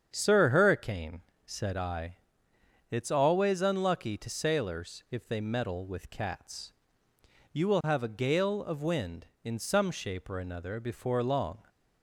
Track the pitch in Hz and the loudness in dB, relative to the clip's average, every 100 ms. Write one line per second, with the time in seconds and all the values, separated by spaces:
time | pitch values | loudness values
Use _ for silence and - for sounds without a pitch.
0 | _ - - 208 147 143 202 156 - 95 | _ -2 4 6 6 6 6 4 -2 -6
1 | 80 82 _ _ - - 101 92 90 85 | -6 -12 _ _ -14 -4 -2 -2 -2 -4
2 | 85 87 _ _ _ _ _ _ _ 117 | -6 -12 _ _ _ _ _ _ _ -6
3 | - 147 143 180 202 185 190 190 185 170 | 0 4 4 6 2 2 0 2 0 0
4 | 117 104 117 - 156 156 98 82 87 - | -2 -6 -6 -2 2 2 0 -4 -8 -16
5 | _ 123 _ 110 107 120 107 87 95 90 | _ -8 _ -4 -2 -2 -2 -6 -6 -8
6 | - - 104 - - - - _ _ _ | -8 -6 -6 -6 -12 -14 -14 _ _ _
7 | _ _ _ _ _ 143 190 196 151 147 | _ _ _ _ _ -2 2 2 2 0
8 | 117 107 127 165 196 208 - 151 151 170 | -2 -2 2 2 2 -2 -6 -4 -2 -2
9 | 90 82 - _ 117 113 - 196 190 - | -2 -8 -16 _ -6 -6 0 2 2 -4
10 | 104 92 - 92 90 87 87 113 120 - | -6 -6 -6 -6 -6 -6 -6 -6 -6 -4
11 | 127 123 123 139 87 - - _ _ _ | -2 0 2 0 -2 -8 -20 _ _ _